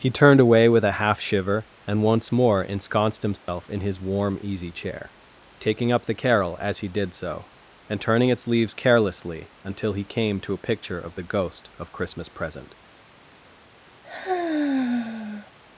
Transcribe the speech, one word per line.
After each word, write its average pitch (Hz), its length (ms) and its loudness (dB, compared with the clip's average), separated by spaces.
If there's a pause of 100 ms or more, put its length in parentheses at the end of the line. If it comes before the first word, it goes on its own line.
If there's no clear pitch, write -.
He 131 80 0
turned 139 300 8
away 117 280 8
with 117 160 6
a 101 100 0
half 104 280 0
shiver 101 460 -2 (180)
and 107 160 0
once 113 300 2
more 117 320 2
ensconced 107 580 -2
himself 90 480 -6
in 101 120 -6
his 95 200 -6
warm 98 400 -2
easy 92 300 -8
chair, - 420 -10 (460)
taking 117 320 0
up 120 160 2
the 110 80 -2
Carol 101 440 0
as 101 200 -4
he 107 80 -6
did 92 260 -4
so, - 360 -10 (380)
and 104 140 -4
turning 120 280 4
its - 180 0
leaves 117 260 2
carelessly 95 760 0 (120)
until 98 300 -4
he 101 240 -6
came 107 220 0
to 98 140 -6
a - 140 -8
picture 98 320 -4
of 85 140 -12
the - 80 -10
Ghost 87 560 -4
of 85 140 -14
Christmas - 380 -8
Present. 73 440 -10 (3000)